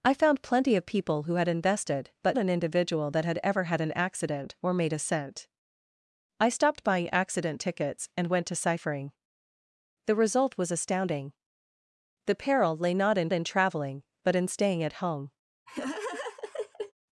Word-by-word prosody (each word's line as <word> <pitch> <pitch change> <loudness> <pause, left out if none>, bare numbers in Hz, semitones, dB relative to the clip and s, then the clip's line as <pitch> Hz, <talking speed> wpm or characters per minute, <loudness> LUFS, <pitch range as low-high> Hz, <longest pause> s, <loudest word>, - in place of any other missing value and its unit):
I 255 +2 +6
found 295 -2 +5
plenty 255 -2 +3
of 180 -3 0
people 170 -8 -1
who 170 +3 -2
had 175 0 +2
invested, 165 -5 0
but - - +2
an 205 -7 +2
individual 170 -3 +1
that 160 +1 +1
had 170 0 -1
ever 195 -1 +2
had 165 -2 -1
an 160 -1 -1
accident 165 -5 -3
or 180 +1 0
made 165 -3 +1
a 155 - -1
cent. 150 -1 -3 0.9
I 220 - +6
stopped 295 +5 +2
buying 185 -5 +2
accident 180 -3 0
tickets 165 -5 -4
and 180 -1 0
went 175 0 +1
to 175 - -4
ciphering. 155 -5 -2 0.9
The 215 -2 +3
result 245 +4 +3
was 180 -1 -1
astounding. 165 -5 -1 0.9
THE 205 - +2
PERIL 260 - +3
LAY 175 +2 +1
NOT 200 +3 +3
IN 170 -3 +1
IN 170 -3 +1
TRAVELING, 155 -7 0 0.2
BUT 180 -1 +3
IN 180 0 +2
STAYING 190 -4 +1
AT 150 - -2
HOME. 145 -6 -5
175 Hz, 160 wpm, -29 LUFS, 160-195 Hz, 0.9 s, I